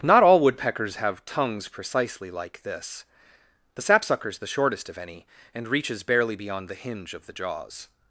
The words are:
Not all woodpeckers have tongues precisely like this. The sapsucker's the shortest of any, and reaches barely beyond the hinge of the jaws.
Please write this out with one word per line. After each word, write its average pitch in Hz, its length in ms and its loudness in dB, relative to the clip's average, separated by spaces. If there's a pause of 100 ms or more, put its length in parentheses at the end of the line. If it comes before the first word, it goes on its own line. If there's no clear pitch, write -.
Not 202 200 8
all 180 160 10
woodpeckers 123 560 2
have 101 300 -4
tongues 113 420 -2
precisely 101 640 -6
like 87 320 -10
this. - 420 -10 (720)
The 127 80 -10
sapsucker's 143 560 2
the 101 80 -12
shortest 131 420 -2
of 87 80 -14
any, 87 300 -14 (260)
and 117 140 -10
reaches 123 360 -4
barely 120 320 2
beyond 98 340 -8
the 95 60 -8
hinge 107 380 -10
of - 140 -14
the - 60 -18
jaws. 80 540 -8 (220)